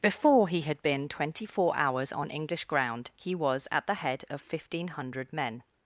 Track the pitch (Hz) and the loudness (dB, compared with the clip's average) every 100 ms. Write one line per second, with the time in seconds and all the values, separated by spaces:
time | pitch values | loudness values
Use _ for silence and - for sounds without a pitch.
0 | 208 - 302 269 190 175 151 147 151 139 | 0 4 6 6 6 2 -2 0 0 0
1 | 143 - 151 - 214 - 175 - 143 127 | -2 -2 -2 -2 -6 0 2 4 2 2
2 | 139 - 147 147 156 170 - 143 123 117 | -2 -4 -4 -6 -4 -6 0 0 0 -4
3 | 123 _ 185 180 147 135 - 151 - 202 | -10 _ -6 0 2 0 0 -2 0 -2
4 | 143 131 - 143 - 160 - 170 175 151 | -2 -4 -6 -10 -6 -8 -4 -6 -6 -6
5 | 131 131 131 - 127 117 - _ | -6 -6 -6 -4 -4 -6 -16 _